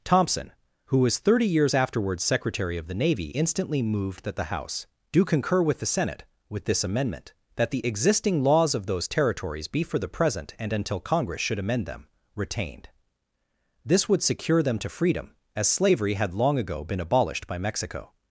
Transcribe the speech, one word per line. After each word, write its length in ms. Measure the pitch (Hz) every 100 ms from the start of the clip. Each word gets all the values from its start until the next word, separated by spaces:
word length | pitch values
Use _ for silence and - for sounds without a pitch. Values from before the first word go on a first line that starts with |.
Thompson 480 | - 185 170 - 67 _ _ _
(who 120 | _ 131
was 220 | 123 -
thirty 280 | - 240 226
years 280 | 156 143
afterwards 480 | 139 127 120 98 90
Secretary 520 | - 127 120 - 90
of 120 | 85 80
the 80 |
Navy) 320 | 92 156 123 76
instantly 560 | 127 165 - 190 147
moved 400 | 113 104 98 92
that 120 | 101
the 100 | 95
House 420 | 87 82 64 - - _ _
do 120 | 156
concur 380 | 196 156 - 185
with 180 | 160 -
the 60 |
Senate, 380 | 107 - 135 - - _ _
with 160 | 104
this 180 | - -
amendment, 500 | 95 110 135 69 - _ _
that 140 | - 117
the 160 | 131
existing 580 | 127 104 147 214 208 170
laws 300 | 131 156 165
of 140 | 120 98
those 200 | 92 -
territories 600 | - 135 98 87 76 78
be 160 | 147
for 160 | 165 135
the 100 | 92
present 460 | - 160 85 73 -
and 160 | 110
until 260 | 107 98 95
Congress 420 | - 170 107 78
should 180 | - 101
amend 260 | 95 123
them, 220 | 76 57 - _ _
retained. 540 | - 98 - 82 58 - _ _ _ _ _ _ _ _ _
This 240 | 113 190 -
would 140 | 190
secure 400 | - - - 165
them 160 | 135 113
to 100 | 95
freedom, 460 | - 175 82 - _ _
as 140 | - 104
slavery 460 | - 196 165 104
had 180 | 101 101
long 240 | 92 131 143
ago 260 | 90 76
been 160 | 76 95
abolished 460 | 82 127 87 -
by 120 | - 90
Mexico. 560 | 101 - - - - _ _